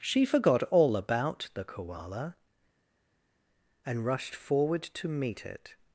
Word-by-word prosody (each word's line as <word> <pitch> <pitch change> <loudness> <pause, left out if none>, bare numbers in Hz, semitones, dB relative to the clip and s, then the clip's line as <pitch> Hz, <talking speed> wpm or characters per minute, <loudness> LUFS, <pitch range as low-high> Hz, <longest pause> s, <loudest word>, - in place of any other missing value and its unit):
She 265 0 +4
forgot 260 - +4
all 155 - +6
about 115 +5 -2
the - - -7
Koala, 90 - -10 1.5
and 120 -2 -4
rushed 130 +2 -3
forward 150 +4 +1
to 170 +1 -7
meet 135 - -4
it. - - -14
135 Hz, 120 wpm, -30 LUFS, 115-165 Hz, 1.5 s, all